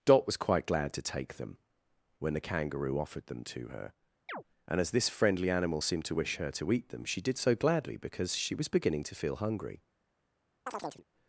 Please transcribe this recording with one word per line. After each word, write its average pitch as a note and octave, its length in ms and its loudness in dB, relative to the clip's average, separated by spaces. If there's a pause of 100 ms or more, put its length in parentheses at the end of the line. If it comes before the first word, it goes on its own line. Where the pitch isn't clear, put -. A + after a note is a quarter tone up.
Dot C3+ 200 10
was - 120 -2
quite F2 280 2
glad D2+ 280 0
to - 80 -6
take - 340 -6
them A1 240 -10 (600)
when D2+ 140 0
the D#2 60 0
Kangaroo C#2+ 580 -2
offered D2 280 -6
them A#1+ 180 -8
to A#1+ 240 -8
her; G#1+ 240 -12 (760)
and F2 120 2
as F2 120 0
this A#2 160 2
friendly F#2 420 4
animal F2 320 2
seemed D#2+ 240 -2
to D#2+ 120 -2
wish D#2 240 0
her D2+ 120 -4
to D#2 220 -2
eat A#2+ 160 0
them, A#1 160 -10
she - 160 -6
did B2+ 180 -2
so B2 160 4
gladly, D#3+ 420 0
because - 400 -4
she - 200 -4
was D#3 120 -4
beginning D#2 360 2
to - 100 -10
feel C#2+ 220 -2
hungry. F#2 460 -4 (1500)